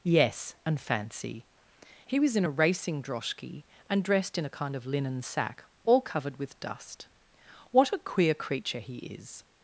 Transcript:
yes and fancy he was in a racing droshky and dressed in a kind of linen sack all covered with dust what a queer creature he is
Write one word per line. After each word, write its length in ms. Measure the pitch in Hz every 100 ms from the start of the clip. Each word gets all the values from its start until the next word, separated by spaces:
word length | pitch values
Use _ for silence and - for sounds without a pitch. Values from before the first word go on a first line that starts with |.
yes 520 | 175 165 120 - - -
and 160 | - 151
fancy 640 | - 117 110 - 117 113 - _ _ _ - - -
he 120 | 277
was 160 | 294
in 80 | 220
a 80 | 175
racing 520 | 139 160 185 - 147
droshky 640 | 135 120 - - 127 143 - - -
and 140 | 196
dressed 340 | 185 196 185 -
in 80 |
a 40 | 147
kind 260 | - 143
of 100 | 139
linen 360 | 123 143 135 131
sack 440 | - - 110 - - _
all 160 | - 254
covered 360 | - 156 139 131
with 220 | 139 -
dust 480 | - - - - - _ _ _ - - -
what 220 | 247 269
a 40 | 381
queer 380 | - - 165
creature 460 | 151 - 135 - 123
he 160 | 107 123
is 480 | - - 110 - _ _